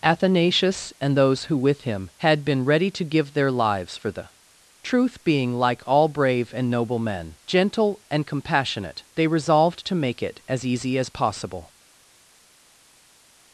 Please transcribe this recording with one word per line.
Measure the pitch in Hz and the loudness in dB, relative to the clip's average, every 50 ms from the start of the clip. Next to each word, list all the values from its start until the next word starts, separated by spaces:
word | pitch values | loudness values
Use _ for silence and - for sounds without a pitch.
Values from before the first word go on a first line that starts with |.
| - | 4
Athanasius | 156 170 - 196 185 190 175 165 180 180 - 190 185 196 - - - - _ | 2 2 4 2 2 4 4 4 2 2 2 0 0 -2 -4 -10 -14 -10 _
and | 135 139 139 | -2 0 4
those | 139 135 135 135 127 - | 4 4 4 2 0 -2
who | - 156 | -4 -2
with | 135 127 139 143 - | 0 2 0 0 0
him | - 123 107 95 95 90 _ | -4 -6 -6 -6 -8 -12 _
had | _ - 160 156 151 143 | _ 2 2 2 2 0
been | 151 139 131 127 | -2 -2 0 2
ready | 135 147 156 185 202 | 2 2 2 2 -2
to | - - 185 | -4 -6 -8
give | 147 151 156 147 139 143 | 0 0 0 0 0 0
their | 147 139 139 | 0 0 0
lives | 127 123 113 107 101 95 90 - - | 2 2 2 2 0 -2 -4 -8 -14
for | - - 110 | -8 -6 -6
the | 90 92 95 - _ _ _ _ _ _ _ _ _ _ | -6 -6 -14 -14 _ _ _ _ _ _ _ _ _ _
Truth | - - - 247 254 240 - - _ | -6 0 0 2 2 0 -2 -4 _
being, | 175 151 139 127 123 123 | 0 2 2 0 0 0
like | 120 123 123 123 - - | 0 0 0 0 -2 -2
all | 120 135 147 156 | 2 4 4 4
brave | 156 143 147 139 131 127 123 120 - - | 4 2 0 0 2 2 0 -2 -4 -4
and | - 127 120 | -4 -2 0
noble | 123 120 117 107 123 113 | 0 0 -2 -2 -2 -4
men, | 113 110 101 90 82 80 82 _ _ | -2 -4 -4 -6 -8 -12 -16 _ _
gentle | - - 185 185 208 - 233 220 208 190 - _ _ | -2 0 2 2 2 0 0 0 0 0 -6 _ _
and | - 151 147 | -4 -4 -2
compassionate, | - 156 139 - - 165 143 131 - - 113 98 80 - - - _ _ | -2 -6 -8 -4 0 0 0 0 -2 -6 -8 -8 -10 -12 -16 -20 _ _
they | - 160 | 0 0
resolved | 160 160 160 135 - 156 151 160 175 170 - - | 2 0 0 2 2 4 4 4 2 0 -4 -8
to | - 196 | -4 -2
make | 170 143 123 117 - | -2 -2 -2 -2 -4
it | 107 87 - - _ | -6 -8 -8 -12 _
as | - 131 123 127 | -6 -6 -4 -2
easy | 127 123 117 120 127 127 | -4 -4 -2 -2 -4 -2
as | 131 127 - | -2 -4 -4
possible. | _ - 135 113 98 - - 95 - 90 85 - _ _ _ _ _ _ _ _ _ _ _ _ _ _ _ _ _ _ _ _ _ _ _ _ _ _ _ _ _ _ _ _ _ _ _ _ | _ -2 -2 -2 -2 -4 -10 -10 -10 -12 -14 -16 _ _ _ _ _ _ _ _ _ _ _ _ _ _ _ _ _ _ _ _ _ _ _ _ _ _ _ _ _ _ _ _ _ _ _ _